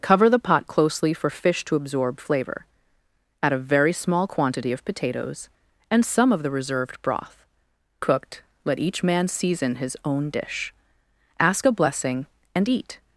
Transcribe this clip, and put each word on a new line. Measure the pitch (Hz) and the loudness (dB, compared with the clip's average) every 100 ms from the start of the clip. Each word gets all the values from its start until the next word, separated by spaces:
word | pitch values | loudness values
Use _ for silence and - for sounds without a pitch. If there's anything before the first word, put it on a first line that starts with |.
Cover | - 190 226 | 4 6 6
the | 240 | 4
pot | - 160 | 2 0
closely | - - 156 - 156 | 2 2 2 2 -2
for | 160 151 | 0 -4
fish | - 180 170 | 0 0 0
to | - | -2
absorb | 151 139 139 127 135 | -4 -2 -2 -2 -4
flavor. | - 143 123 - - _ _ _ _ _ _ _ | -4 -2 -2 -10 -14 _ _ _ _ _ _ _
Add | 151 | -2
a | 135 | -2
very | 131 143 151 | 2 4 4
small | 175 - 175 196 | 0 0 0 0
quantity | - 135 127 123 | 0 -2 -2 -4
of | 123 | -4
potatoes, | - 196 127 120 135 143 - _ _ _ _ | -6 -6 -4 -4 -8 -10 -16 _ _ _ _
and | 233 | 2
some | 233 - 254 | 2 4 4
of | 185 | 4
the | 147 | 0
reserved | 135 135 131 127 - | -4 -2 -4 -4 -4
broth. | - 113 - _ _ _ _ _ _ _ | -4 -4 -6 _ _ _ _ _ _ _
Cooked, | - 131 - - _ _ | 0 0 -2 -20 _ _
let | - 139 | -4 -2
each | 165 - | -2 -2
man | 180 175 180 | 0 0 0
season | - 180 170 127 123 | -2 -2 0 -2 -4
his | 131 - | -6 -6
own | 147 139 147 | -4 -2 -2
dish. | - - - - _ _ _ _ _ _ - | -4 -6 -8 -10 _ _ _ _ _ _ 0
Ask | 165 196 269 | 2 4 2
a | |
blessing | 226 147 - 135 127 139 _ _ 180 | 4 0 0 -4 -4 -6 _ _ -2
and | 202 | 0
eat. | 254 - - _ | -2 -4 -20 _